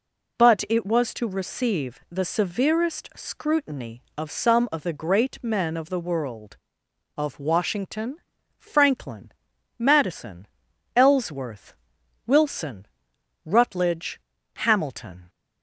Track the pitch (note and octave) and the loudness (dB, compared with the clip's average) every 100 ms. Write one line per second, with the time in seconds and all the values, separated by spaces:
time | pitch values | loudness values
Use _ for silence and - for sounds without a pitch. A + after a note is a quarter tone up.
0 | _ _ _ - A#3+ G#3+ - A3+ G3 A#3 | _ _ _ 4 6 6 2 -2 2 0
1 | A#3+ - A3+ F#3+ F3+ - B3 F3+ C3 - | 0 -4 -4 -4 -8 -4 -2 -2 -4 -10
2 | _ F3 F3+ - F#3+ F3 C#4+ E4 E4+ - | _ -6 -4 -2 -2 0 2 2 0 -4
3 | - - - - D4 D#4 - C#3+ A#2 A#2 | -16 -18 -16 -8 -2 -2 -2 -8 -8 -10
4 | _ - D#3 - A#3+ A#3 A#3+ D#3 F3+ D3+ | _ -8 -8 -2 2 2 2 -4 -6 -4
5 | D#3+ G3 C4 - A#3 G#3+ E3 E3 D#3+ F3+ | 0 2 2 -4 -4 -2 -2 -4 -4 -6
6 | F3 E3+ C#3+ A2+ G#2+ - _ _ _ _ | -2 -2 -2 -8 -14 -20 _ _ _ _
7 | _ - D3 - C#3+ E3+ - G#3 F#3+ G#3+ | _ -6 -6 -4 0 0 0 -6 -6 -6
8 | A3+ D#4 _ _ _ _ - D4 C#4 C4 | -6 -8 _ _ _ _ -2 2 2 2
9 | - G#2+ F#2+ _ _ _ _ _ A#3 D4 | -6 -12 -16 _ _ _ _ _ 4 4
10 | G#3 - A2+ F2 G2+ _ _ _ _ - | 2 -6 -14 -14 -18 _ _ _ _ 6
11 | C4+ C#4 - C3+ B2+ G#2 - _ _ _ | 6 4 -2 -8 -8 -10 -20 _ _ _
12 | _ _ - C#4+ D4+ - D3 G2+ G2+ _ | _ _ 2 4 4 -2 -8 -10 -18 _
13 | _ _ _ _ D#3 G#3 A#3+ F3+ F3 E3 | _ _ _ _ 2 2 2 0 0 -2
14 | - - _ _ _ - A3+ G#3 D3 - | -8 -14 _ _ _ -4 0 0 0 -8
15 | G2+ F2 F2 _ _ _ | -14 -14 -20 _ _ _